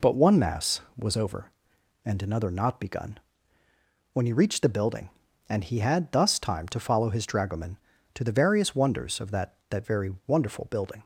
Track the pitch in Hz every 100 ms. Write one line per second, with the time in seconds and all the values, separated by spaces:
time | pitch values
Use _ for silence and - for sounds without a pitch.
0 | 123 127 165 202 92 85 - - - -
1 | 107 113 107 95 - _ _ _ _ _
2 | 110 98 98 110 104 90 120 - 98 -
3 | - 107 _ _ _ _ _ _ _ _
4 | _ 131 120 117 139 - 143 104 110 110
5 | 92 _ _ _ _ 107 92 120 117 170
6 | 160 131 202 - - 82 85 117 - 110
7 | 113 110 - 107 95 82 85 95 _ _
8 | _ - 117 107 175 208 190 135 135 110
9 | 60 - 98 101 90 _ _ 101 101 107
10 | 95 92 - 156 110 - - 110 98 104